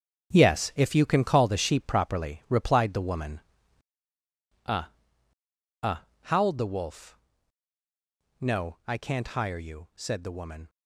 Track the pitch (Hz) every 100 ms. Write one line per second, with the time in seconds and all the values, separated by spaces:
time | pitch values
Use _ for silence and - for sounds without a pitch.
0 | _ _ _ 175 117 76 - - 135 151
1 | 147 143 123 147 117 101 - 139 - 107
2 | 87 92 76 76 _ 120 - 127 113 98
3 | 92 85 76 76 _ _ _ _ _ _
4 | _ _ _ _ _ _ - 101 - _
5 | _ _ _ _ _ _ _ _ 113 85
6 | _ _ - 175 202 135 107 95 82 -
7 | - _ _ _ _ _ _ _ _ _
8 | _ _ _ _ 127 107 85 - - 117
9 | - 131 117 127 104 85 80 76 85 -
10 | - 107 90 90 85 78 82 _